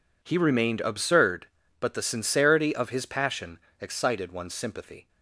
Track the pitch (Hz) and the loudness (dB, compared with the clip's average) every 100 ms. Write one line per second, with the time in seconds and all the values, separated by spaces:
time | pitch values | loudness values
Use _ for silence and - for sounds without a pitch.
0 | _ _ - 175 160 123 117 110 113 101 | _ _ -4 2 4 4 2 0 -4 -4
1 | - 170 107 90 - _ _ _ 123 - | 4 6 4 0 -12 _ _ _ -4 -4
2 | - 117 104 143 147 156 151 139 123 127 | -4 -4 0 4 6 4 2 -2 -4 -4
3 | 123 135 135 - 85 85 _ _ 98 - | -4 -2 -2 -4 -10 -16 _ _ -10 -2
4 | 131 107 90 90 87 - 120 - - - | -2 -2 -6 -8 -10 -8 -8 -8 -16 -20
5 | _ _ | _ _